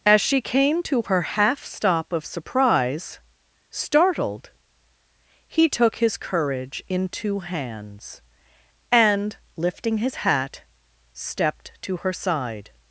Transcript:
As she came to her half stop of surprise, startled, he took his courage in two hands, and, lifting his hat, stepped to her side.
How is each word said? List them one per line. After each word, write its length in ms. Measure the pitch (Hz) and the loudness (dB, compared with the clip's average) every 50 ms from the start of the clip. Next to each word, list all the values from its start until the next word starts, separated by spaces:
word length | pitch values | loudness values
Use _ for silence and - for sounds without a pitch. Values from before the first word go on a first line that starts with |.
| _ | _
As 140 | 214 208 208 | 6 6 6
she 220 | - - 277 269 | 4 2 0 0
came 400 | - - - 269 277 285 311 349 339 | 0 0 0 2 2 4 2 0 0
to 200 | - 285 240 220 | 0 -2 -2 0
her 180 | - 196 180 | 2 0 0
half 420 | 160 - - 220 208 220 285 - - | 0 -2 0 2 2 2 2 -2 -8
stop 480 | - - - - 196 170 165 160 _ | -14 -8 0 0 2 2 2 -2 _
of 140 | 170 160 - | -4 -4 -4
surprise, 920 | - - 170 - - - 254 269 240 180 139 123 123 135 160 - - - - _ _ _ _ _ _ _ _ _ _ | -6 -10 -10 -10 -2 0 2 4 4 4 2 2 0 -4 -6 -8 -12 -16 -20 _ _ _ _ _ _ _ _ _ _
startled, 800 | - - - - - 294 349 381 339 - 135 104 101 113 - - _ _ _ _ _ _ _ _ _ _ _ _ _ _ _ _ _ _ _ | -10 -10 -6 2 4 4 4 4 2 0 -2 -4 -4 -8 -12 -20 _ _ _ _ _ _ _ _ _ _ _ _ _ _ _ _ _ _ _
he 220 | _ - - 330 302 | _ 2 2 2 2
took 280 | - - 240 220 - | 4 4 2 2 4
his 200 | - 233 226 - | 2 0 0 0
courage 680 | - - - - 170 151 143 135 127 127 135 - - - _ | -2 -8 -2 0 0 0 0 -2 -4 -4 -8 -10 -14 -8 _
in 200 | 185 185 190 180 | -2 -2 -2 -2
two 320 | - - - 208 202 202 | -4 -6 -4 -4 -4 -4
hands, 800 | 175 170 175 160 135 120 113 107 104 104 101 101 - - - - _ _ _ _ _ _ _ _ _ _ _ _ _ _ | -4 -4 -4 -4 -4 -4 -6 -8 -10 -12 -14 -14 -16 -18 -18 -20 _ _ _ _ _ _ _ _ _ _ _ _ _ _
and, 460 | 247 240 226 214 202 202 202 208 - - _ _ _ | 4 4 6 4 4 2 -2 -4 -6 -8 _ _ _
lifting 400 | - 160 175 - - - 226 220 | -2 -2 -2 -2 -2 -4 -2 0
his 200 | 208 220 262 - | 0 -2 -2 -4
hat, 480 | - - 202 151 135 135 139 - - _ _ _ _ _ _ _ _ _ _ _ | -2 0 2 2 2 0 -4 -10 -18 _ _ _ _ _ _ _ _ _ _ _
stepped 580 | - - - - - 175 151 - _ _ - - _ | -14 -12 -10 -2 0 0 0 0 _ _ -20 -18 _
to 160 | - - 185 | -8 -6 -6
her 160 | 170 - 190 180 | -2 -2 -4 -4
side. 580 | - - 196 165 147 127 117 113 104 101 - _ _ _ _ | -2 -2 -2 0 0 -2 -4 -6 -8 -10 -14 _ _ _ _